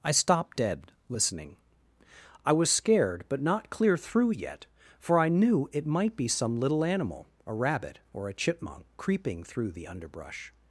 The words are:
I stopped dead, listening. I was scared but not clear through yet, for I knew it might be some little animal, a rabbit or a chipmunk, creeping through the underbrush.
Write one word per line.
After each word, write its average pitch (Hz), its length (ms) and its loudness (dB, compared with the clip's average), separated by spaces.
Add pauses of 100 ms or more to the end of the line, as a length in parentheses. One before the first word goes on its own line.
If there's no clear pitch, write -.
I 147 80 0
stopped - 460 2
dead, 95 340 -2 (180)
listening. 85 480 -4 (840)
I 147 100 2
was 160 180 2
scared 104 580 2
but 135 100 -2
not 170 300 -2
clear 208 280 2
through 233 340 0
yet, 76 340 -8 (320)
for 170 220 2
I 160 100 4
knew 180 440 4
it 147 120 -2
might 185 300 0
be 120 120 -2
some 117 320 0
little 151 240 2
animal, 160 440 -2 (180)
a 107 80 -8
rabbit 117 460 -2 (120)
or 98 160 -8
a 101 60 -8
chipmunk, - 540 -4 (100)
creeping 143 460 -2
through 107 300 -4
the 82 120 -12
underbrush. 82 680 -14 (160)